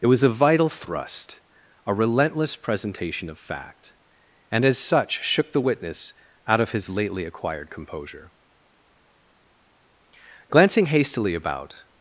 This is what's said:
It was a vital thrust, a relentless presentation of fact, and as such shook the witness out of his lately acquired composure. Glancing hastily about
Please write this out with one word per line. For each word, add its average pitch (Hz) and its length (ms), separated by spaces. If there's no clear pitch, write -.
It 117 60
was 123 180
a 131 60
vital 151 400
thrust, - 720
a 101 80
relentless 135 600
presentation 92 760
of 76 80
fact, - 560
and 113 140
as 131 140
such - 460
shook - 280
the 143 100
witness 110 540
out 110 140
of 110 100
his 104 180
lately 95 380
acquired 78 460
composure. 73 600
Glancing 190 380
hastily 135 480
about 73 480